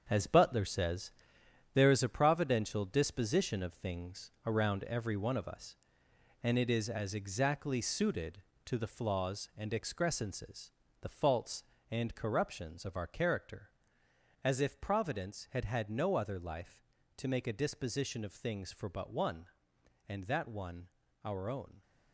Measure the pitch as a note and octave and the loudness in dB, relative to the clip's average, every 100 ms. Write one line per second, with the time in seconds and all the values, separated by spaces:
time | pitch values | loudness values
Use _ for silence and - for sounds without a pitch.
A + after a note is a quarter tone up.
0 | - G#2+ - D#3+ F3 A#2+ F#2+ - F2 F2+ | 2 0 6 6 8 4 0 0 0 -2
1 | - _ _ _ - _ _ C3+ C3+ C3 | -8 _ _ _ -20 _ _ 6 8 8
2 | B2 - D3 E3 C#3+ A#2 G#2 G#2+ G2 C#3 | 2 4 4 4 4 2 2 -2 0 2
3 | C#3+ - A2 D#3+ - G2 F2+ - F#2+ F2 | 2 0 2 2 2 -2 -4 -4 -6 -4
4 | F2 F#2 - _ A#2 A2 G#2+ G2 - A#2+ | -8 -12 -16 _ 0 2 2 0 -2 -4
5 | A2+ G2+ G#2+ B2+ E2+ - - - _ _ | -2 0 0 -2 -4 -10 -14 -18 _ _
6 | _ _ _ _ A#2+ A#2+ A#2+ A#2 G#2 G#2 | _ _ _ _ 2 2 4 2 0 -4
7 | G2+ G#2+ G2 G2 C#3 D3 D3+ B2+ - - | -2 -4 -4 0 2 0 -2 0 0 2
8 | G#3 C3 D#2+ F#2+ _ _ - A#2+ A2 - | 2 0 -6 -8 _ _ -4 -4 -4 -2
9 | A2+ F#2+ F#2 G2+ - - G#2+ G#2+ - - | 0 2 0 -4 -10 -8 -4 -4 -4 -2
10 | E3+ - G#2 - - - - _ _ _ | 0 0 -4 -6 -12 -14 -18 _ _ _
11 | - - D3+ A#2+ - - _ _ _ A#2 | -14 2 4 4 0 -10 _ _ _ -2
12 | A#2 - A2+ C3 F3 - D#2+ E2 G2 F2+ | -2 -2 0 0 0 -6 -10 -8 -6 -6
13 | E2+ - F3 B2 - - G#2+ _ _ _ | -6 -2 0 0 -4 -18 -18 _ _ _
14 | _ _ _ _ C3 C3 C#3 - - G#3 | _ _ _ _ 0 2 0 -2 0 0
15 | F3+ A2 F#2 - - C3 G2 A#2+ G#2 A2 | 2 -2 -4 -8 -4 -4 0 -2 0 0
16 | F#3 E3 G#2 F#2+ F2 D#2+ F2 - _ _ | 2 2 0 -4 -4 -6 -10 -18 _ _
17 | _ - C3+ C3 A#2+ G#2 C#3+ - B2+ C#3 | _ -8 -2 -2 -2 -2 -4 -2 -4 -2
18 | C3 A#2+ G#2+ - A#2+ G#2 F#2 - G#2 G2 | -2 -4 -6 -6 -6 -4 -8 -8 -6 -6
19 | G2+ A#2 F3+ E2 F2 _ _ _ _ _ | -6 -2 -2 -4 -14 _ _ _ _ _
20 | - G2+ F#2 D3 D3 G#2+ F2+ F2 F2 _ | -8 -6 -2 -2 -2 -6 -6 -8 -14 _
21 | _ _ A2 F#2+ G2 C3+ F#2 F#2+ _ _ | _ _ -6 -4 -4 -6 -10 -18 _ _
22 | _ | _